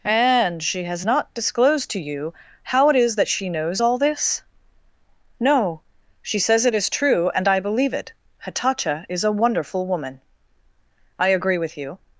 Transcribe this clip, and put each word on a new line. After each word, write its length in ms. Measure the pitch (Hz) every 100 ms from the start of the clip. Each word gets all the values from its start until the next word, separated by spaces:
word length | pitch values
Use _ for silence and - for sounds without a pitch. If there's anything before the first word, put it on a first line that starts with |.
"And 600 | - 220 247 254 190 170
she 220 | - 185
has 200 | 175 175
not 300 | 180 285 -
disclosed 560 | - 214 - 262 302 -
to 100 | 196
you 320 | 147 143 156 - - -
how 240 | - 254 294
it 80 | 269
is 200 | 240 208
that 120 | 185
she 220 | - 190
knows 320 | 165 160 190
all 180 | 233 247
this?" 460 | 285 302 - - _ _ _ _ _ _ _ _ _ _
"No. 420 | 240 285 190 160 _ _ _ _
She 160 | - 208
says 260 | - 226
it 100 | 240
is 140 | 220 -
true, 420 | - 285 196 175
and 180 | - 190
I 100 | 190
believe 360 | 196 220 277
it. 180 | 156 - - _ _ -
Hatatcha 640 | - 254 254 165 151 180
is 160 | 180
a 80 | 214
wonderful 540 | 208 240 202 151 190 185
woman." 340 | 180 135 131 _ _ _ _ _ _ _ _ _ -
"I 100 | 185
agree 280 | 185 185 175
with 220 | 165 -
you. 200 | 139 185 _